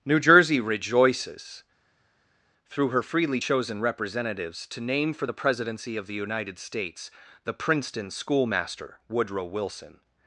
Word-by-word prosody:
New 150 +2 +4
Jersey 160 -1 +9
rejoices, 120 +4 +1 1.1
through 140 -2 -1
her 125 -1 +1
freely 160 -2 0
chosen 120 -4 -1
representatives, 110 -6 -4
to - - -10
name 140 +6 0
for - - -5
the - - -4
presidency 115 -4 -2
of 105 -3 -6
the 105 - -10
United 105 -2 -5
States - - -7 0.4
the - - -4
Princeton 130 -10 -2
schoolmaster, 130 -7 -2
Woodrow 105 -5 -3
Wilson. 105 +4 -8
120 Hz, 130 wpm, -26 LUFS, 105-135 Hz, 1.1 s, Jersey